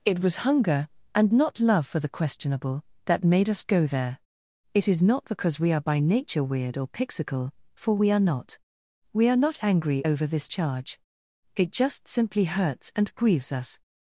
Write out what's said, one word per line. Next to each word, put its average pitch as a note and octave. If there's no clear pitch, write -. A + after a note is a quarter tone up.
It F3+
was F#3
hunger, F#3
and G#3+
not C4+
love A3
for -
the C#3+
questionable, C#3
that -
made F3+
us G#3+
go F3
there. C3
It G3+
is F3
not A#3
because E3+
we E3
are D#3
by D3
nature E3
weird C3
or C3+
pixycal, C#3
for -
we G#3
are G#3
not. E3+
We A3+
are B3+
not C#4+
angry D#3+
over D3+
this D3+
charge. C3+
It F3+
just -
simply G#3
hurts E3
and G#3
grieves F3+
us. B2+